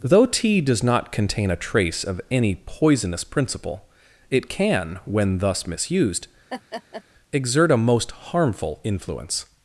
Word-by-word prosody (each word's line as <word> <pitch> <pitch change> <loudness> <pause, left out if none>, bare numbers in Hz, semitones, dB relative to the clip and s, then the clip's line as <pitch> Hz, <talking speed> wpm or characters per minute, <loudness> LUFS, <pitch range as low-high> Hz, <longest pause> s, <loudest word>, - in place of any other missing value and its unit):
Though 205 +8 +7
tea 225 -6 +2
does 130 -7 +1
not 120 0 +1
contain 100 -2 -1
a - - 0
trace 85 0 0
of 95 -2 -6
any 115 -7 +2
poisonous 115 - +1
principle, - - -4 0.4
it 130 - +1
can, 95 - -1
when 100 -2 0
thus 95 0 -1
misused, 95 - -1 1.0
exert 145 +4 +3
a - - +6
most 120 0 +2
harmful 130 - -2
influence. 100 -4 -4
115 Hz, 130 wpm, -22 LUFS, 95-150 Hz, 1.0 s, Though